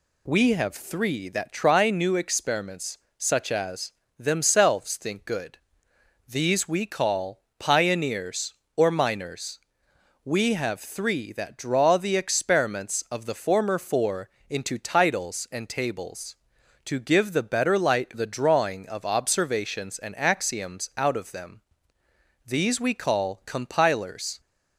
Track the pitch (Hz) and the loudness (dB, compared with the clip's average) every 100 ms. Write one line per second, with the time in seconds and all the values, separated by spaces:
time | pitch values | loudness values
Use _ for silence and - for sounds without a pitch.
0 | _ _ - 170 247 196 107 - - 165 | _ _ 0 4 4 4 0 -4 -10 -4
1 | 214 123 92 101 - - 156 165 220 185 | -2 -2 -4 -6 -6 2 4 6 4 2
2 | 180 180 170 - - 110 98 92 - - | 0 0 -2 -4 -2 -4 -4 -10 -12 -12
3 | _ _ - 131 - 110 95 92 - _ | _ _ 0 0 0 -2 -2 -6 -10 _
4 | _ _ 123 160 151 214 190 101 - - | _ _ -2 2 4 6 6 4 -4 -8
5 | 113 101 - 107 85 - _ _ _ _ | -8 -10 -6 -6 -6 -18 _ _ _ _
6 | _ _ _ 127 160 190 - 170 214 - | _ _ _ -2 2 0 0 -2 -4 0
7 | 113 95 95 104 _ _ - 147 175 180 | 0 0 -4 -10 _ _ 2 4 4 2
8 | 147 104 90 - - _ _ - 165 165 | 0 -4 -6 -8 -10 _ _ 2 4 4
9 | 127 107 90 85 - - _ _ _ _ | 0 0 -8 -10 -14 -14 _ _ _ _
10 | _ _ 131 175 233 202 131 101 - - | _ _ -2 2 2 0 -2 -4 -8 -4
11 | 214 170 104 110 101 - 120 127 147 180 | -2 -2 -4 -8 -8 -8 0 4 6 6
12 | 196 190 185 - - 170 117 101 98 - | 2 0 0 -4 2 2 2 -4 -6 -8
13 | - 120 113 107 - 196 208 185 - 139 | -6 -8 -6 -4 2 2 2 -2 0 0
14 | 110 95 98 _ _ 139 131 120 - 175 | 0 -2 -8 _ _ -6 -4 -8 0 4
15 | 175 107 87 - - 120 113 - 123 92 | 4 2 -6 -10 -8 -10 -8 -6 -4 -6
16 | 87 - - - _ _ _ _ - 139 | -10 -10 -16 -18 _ _ _ _ -6 -6
17 | 120 165 208 165 113 117 139 196 165 123 | 2 2 4 -2 0 0 2 2 2 2
18 | - 113 113 104 147 151 104 95 95 107 | 0 -6 -6 0 4 4 2 -6 -10 -8
19 | 101 110 123 - 160 113 101 - 98 - | -2 0 0 0 0 -2 -2 -8 -10 -10
20 | 107 - 147 196 - 113 92 92 - - | -12 -2 0 0 -2 -4 -8 -8 -10 -2
21 | 143 117 95 92 90 107 _ _ _ _ | 0 0 -8 -12 -14 -18 _ _ _ _
22 | _ _ _ _ - 131 202 240 247 240 | _ _ _ _ -4 0 0 0 -2 -2
23 | - 104 98 98 - 131 123 - 165 131 | 0 0 0 -6 -8 -8 -4 2 4 4
24 | 92 - - - _ _ _ | -4 -8 -10 -10 _ _ _